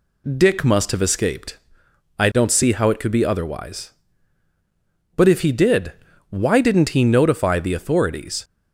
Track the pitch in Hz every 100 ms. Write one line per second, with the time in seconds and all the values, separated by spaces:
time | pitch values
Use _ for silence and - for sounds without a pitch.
0 | _ _ 143 135 190 190 127 101 - 92
1 | 95 - 95 64 - - _ _ _ _
2 | _ - 104 120 113 - 127 104 110 107
3 | 113 117 90 92 80 71 - - - _
4 | _ _ _ _ _ _ _ _ _ _
5 | _ - 180 175 160 120 208 151 85 -
6 | _ _ _ 98 117 240 247 196 151 139
7 | 120 120 160 135 95 90 92 85 - 170
8 | 98 78 - - - _ _